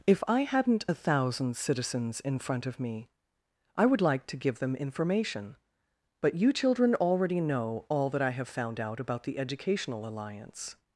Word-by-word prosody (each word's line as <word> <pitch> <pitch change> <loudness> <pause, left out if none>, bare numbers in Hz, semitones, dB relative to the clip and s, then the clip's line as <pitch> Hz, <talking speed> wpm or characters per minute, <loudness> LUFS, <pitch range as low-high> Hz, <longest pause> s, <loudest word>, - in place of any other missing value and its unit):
If 195 -2 +6
I 235 +5 +4
hadn't 260 -5 +2
a 175 - +1
thousand 130 -6 0
citizens 125 -4 -2
in 135 -1 -2
front 130 0 -4
of 130 0 -6
me, 115 -2 -6 0.7
I 210 - +5
would 265 -3 +5
like 135 -6 +2
to 150 - -7
give 130 -3 -2
them 130 0 -2
information, 145 - -2 0.6
but - - +2
you 235 +11 +5
children 250 -3 +4
already 180 0 +2
know 115 -8 -2
all 140 -2 +1
that 145 - -1
I 130 -1 +2
have 130 0 -6
found 115 -2 -5
out 110 +1 -5
about 120 -2 -5
the 140 - -5
Educational 135 - -3
Alliance. 105 -1 -10
135 Hz, 175 wpm, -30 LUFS, 120-180 Hz, 0.7 s, If